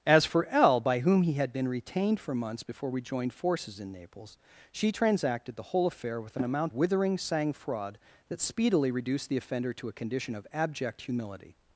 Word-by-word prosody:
As 155 +1 +9
for 170 0 +2
L, 270 - +7
by 125 +1 +2
whom 185 +9 +5
he 165 -3 +2
had 140 -3 -1
been 130 -1 -1
retained 185 - -1
for 145 - -6
months 115 -2 -4
before 130 +3 -7
we 130 0 -3
joined 125 0 -4
forces 165 - -3
in 100 -2 -10
Naples, 90 -2 -17 0.3
she 215 0 +1
transacted 165 - 0
the - - -12
whole 180 -1 +2
affair 120 -9 -3
with 110 -1 -13
an - - 0
amount 145 +6 -1
withering 190 +6 +2
sang 155 -4 -1
froid 100 -5 -6 0.3
that - - -7
speedily 195 - +2
reduced 125 +2 -2
the 135 - 0
offender 125 0 -3
to 120 - -9
a - - -8
condition 120 +1 -5
of 105 - -11
abject 145 -7 -3
humility. 115 -7 -7
130 Hz, 200 wpm, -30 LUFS, 120-165 Hz, 0.3 s, As